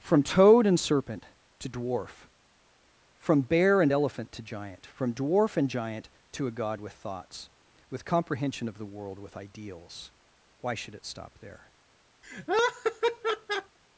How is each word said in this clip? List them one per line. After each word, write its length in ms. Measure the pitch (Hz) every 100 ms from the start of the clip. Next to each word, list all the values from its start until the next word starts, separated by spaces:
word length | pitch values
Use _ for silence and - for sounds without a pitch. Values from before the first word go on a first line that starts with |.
From 220 | - 151
toad 420 | 139 185 202 233
and 140 | 208 175
serpent 480 | - 147 - 104 - _ _ _
to 100 | 135
dwarf, 580 | 123 120 120 87 - - _ _ _ _ _ _ _ _
from 260 | _ - 151
bear 400 | 127 165 190 196
and 120 | 151
elephant 400 | 139 143 - 113
to 100 | -
giant, 460 | 110 107 101 92 -
from 260 | - 123
dwarf 440 | 117 139 190 214 175
and 120 | 139
giant 400 | 127 113 110 - _ _
to 160 | - 131
a 40 |
god 300 | 113 110 107
with 140 | 104
thoughts, 560 | - 107 92 - - - _ _ _ _
with 160 | 131 -
comprehension 600 | 170 170 123 139 - 117
of 100 | 101
the 80 | 104
world, 320 | 101 101 95
with 180 | 98 98
ideals. 760 | 101 104 104 87 87 - - _ _ _ _ _
Why 160 | 120 113
should 180 | -
it 100 | 104
stop 360 | - - 90 -
there? 320 | 107 - - _ _ _ _ _ - 247 - 415 480 - - - 466 466 440 427 - 403 - _ _